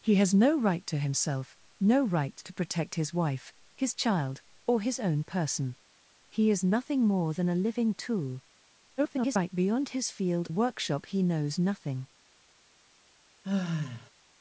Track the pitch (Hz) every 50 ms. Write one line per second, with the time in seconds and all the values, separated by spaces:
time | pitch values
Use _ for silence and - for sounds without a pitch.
0 | - 220 208 190 202 180 190 196 220 277 320 302 226 202 175 175 - - 160 143
1 | 147 139 139 - - 160 139 135 131 - - - - - _ _ 196 202 240 277
2 | 277 208 175 160 139 - - - - - - - 175 - - 170 156 - - 165
3 | 156 147 - 175 170 151 135 131 - - - - - - _ - 269 240 - -
4 | - 240 202 165 139 131 135 - _ - - - _ - 247 226 202 262 247 -
5 | 226 180 151 147 151 - - 190 160 143 - - 139 127 127 _ _ _ _ _
6 | _ _ _ _ _ _ - - 214 214 208 180 190 180 202 247 - - 294 269
7 | 240 208 196 185 170 160 156 185 175 175 175 180 185 226 226 247 233 220 202 -
8 | - - 233 196 143 131 127 135 _ _ _ _ _ _ _ _ _ _ _ -
9 | 285 - - 269 233 277 254 202 175 180 - 180 180 196 220 254 285 - - 262
10 | 233 - - - 196 180 175 175 170 165 160 190 233 254 - - - - 151 143
11 | - - - 196 185 175 170 156 147 147 147 - 175 190 202 - - 147 131 131
12 | 131 - _ _ _ _ _ _ _ _ _ _ _ _ _ _ _ _ _ _
13 | _ _ _ _ _ _ _ _ _ 190 196 190 180 165 165 156 147 123 120 113
14 | - - _ _ _ _ _ _